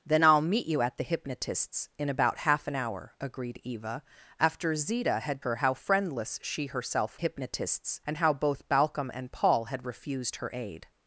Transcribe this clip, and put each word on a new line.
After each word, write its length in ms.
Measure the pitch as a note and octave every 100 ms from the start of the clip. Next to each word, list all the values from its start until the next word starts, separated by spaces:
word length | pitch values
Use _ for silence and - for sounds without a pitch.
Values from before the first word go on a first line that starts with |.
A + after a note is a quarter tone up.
"Then 180 | - D#3
I'll 180 | D#3+ D#3
meet 240 | D#3+ G#3+
you 160 | - D3+
at 160 | A#2+ -
the 60 |
hypnotist's 840 | C3 E3 D3 B2+ - F#2+ - - - -
in 100 | C#3+
about 300 | C3+ A#2+ -
half 280 | D#3 D3 -
an 80 |
hour," 380 | C#3 A#2+ F#2+ - _
agreed 400 | C3+ - B2 A#2
Eva, 400 | C3 A#2 A2 B2 _ - - -
after 360 | D#3+ - E3+
Zita 440 | D#3 D3 A#3+ G#3+ A2
had 240 | C#3 C#3
her 160 | B2+ A2+
how 160 | C3+
friendless 640 | C3 - G3 G3 C3 A2 -
she 260 | - - C#3
herself 540 | C3 - C3 A2
hypnotist's 880 | - E3+ - C3 - F#2+ - - - -
and 120 | D3+
how 160 | E3
both 340 | C#3+ D3 C#3 -
Balcom 420 | C#3 D3+ - C3
and 180 | B2+ B2+
Paul 340 | - G3 B2+ A2+
had 200 | C#3+ B2+
refused 500 | - D3+ C3+ B2 -
her 140 | A#2+
aid. 360 | B2 G#2+ E2 - _